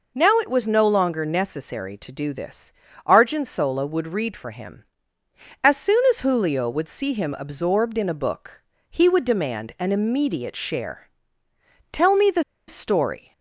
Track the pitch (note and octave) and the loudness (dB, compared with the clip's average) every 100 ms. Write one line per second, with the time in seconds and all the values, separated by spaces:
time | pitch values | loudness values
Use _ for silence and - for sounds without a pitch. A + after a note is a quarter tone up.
0 | _ B3 F4 A4+ - B3+ G#3+ A3 G#3+ G3+ | _ 0 2 4 2 -2 2 4 4 4
1 | F3 D#3+ D#3 F3 G3 C#3+ - A2+ F#2+ G2+ | 2 0 -2 0 -2 -4 -6 -6 -8 -10
2 | - C#3 D3 C3+ F2+ - - _ _ - | -12 -6 -6 -4 -8 -10 -10 _ _ -12
3 | - G3 A#3 D4+ C4+ - C#3+ C3+ C#3+ D#3+ | 4 6 6 0 -4 -2 -2 -2 -2 -4
4 | D#3+ F#3 A3+ - A#2+ A2 G#2 - _ _ | -4 -6 -6 -8 -14 -12 -14 -16 _ _
5 | _ _ _ _ - - C#4 C#4+ - A4 | _ _ _ _ -20 2 2 2 2 4
6 | C5 - C4 B3 F3+ C3+ A#2+ C#3 D#3+ - | 4 2 0 0 0 0 -2 -4 -4 -4
7 | C#4 A3 D#3 - C#3+ C#3 E3+ G3+ A#3 A3 | -4 -2 -4 -6 -8 -4 0 2 0 -2
8 | F#3+ D3+ C3 - - - _ _ _ - | -4 -2 -4 -4 -12 -20 _ _ _ 2
9 | F4 F4+ B3 G#3+ C#3+ A2 A2+ - F3+ G3+ | 4 4 0 0 -2 -4 -8 -6 -2 0
10 | G#3+ C4 C#4+ D#3+ A#2+ - - D3 G2 - | 0 0 -2 -2 -6 -6 -4 -4 -6 -10
11 | _ _ _ _ _ _ _ _ _ - | _ _ _ _ _ _ _ _ _ 2
12 | F4+ G4 G4+ F4 D4+ _ - - - F#3 | 4 6 4 2 -2 _ -4 -4 0 0
13 | B2+ C2+ _ _ | 0 -4 _ _